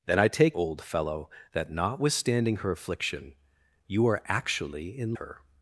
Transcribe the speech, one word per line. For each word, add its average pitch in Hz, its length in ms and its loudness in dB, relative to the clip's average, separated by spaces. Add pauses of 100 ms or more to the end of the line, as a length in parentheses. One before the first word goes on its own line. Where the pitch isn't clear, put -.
"Then 90 100 4
I 104 100 6
take 156 300 4
old 80 260 -2
fellow, 78 500 -4 (220)
that 78 180 -4
notwithstanding 113 880 0
her 95 140 -2
affliction, 69 640 -6 (520)
you 110 220 2
are 107 180 2
actually 85 720 -4
in 113 200 -4
her?" - 280 -12 (200)